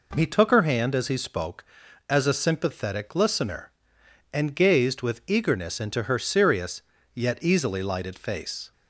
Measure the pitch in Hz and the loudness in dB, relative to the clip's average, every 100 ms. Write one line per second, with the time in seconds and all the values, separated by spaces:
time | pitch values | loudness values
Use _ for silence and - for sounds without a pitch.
0 | _ - 160 - 220 240 156 120 120 135 | _ -2 0 4 6 6 4 2 2 0
1 | 120 131 - - 82 - _ - - - | -2 -4 -4 -6 -6 -8 _ -20 -20 -20
2 | - 139 135 135 - 160 151 - 107 101 | 0 2 2 0 0 0 -4 -4 -6 -6
3 | 101 165 214 - 110 82 - _ _ _ | -6 -2 0 0 -4 -6 -14 _ _ _
4 | _ _ _ 147 151 139 190 160 127 - | _ _ _ -4 -4 2 4 4 2 0
5 | 120 113 - 214 220 107 87 - 107 117 | -4 -4 -2 0 0 -2 -4 -6 -4 -4
6 | 113 123 - 196 190 101 90 - _ _ | -2 -2 0 2 4 2 -2 -10 _ _
7 | _ - 123 120 170 185 131 95 95 92 | _ -4 -2 0 0 2 2 -2 -2 -4
8 | 92 92 - 92 - - - _ | -6 -8 -6 -6 -8 -12 -14 _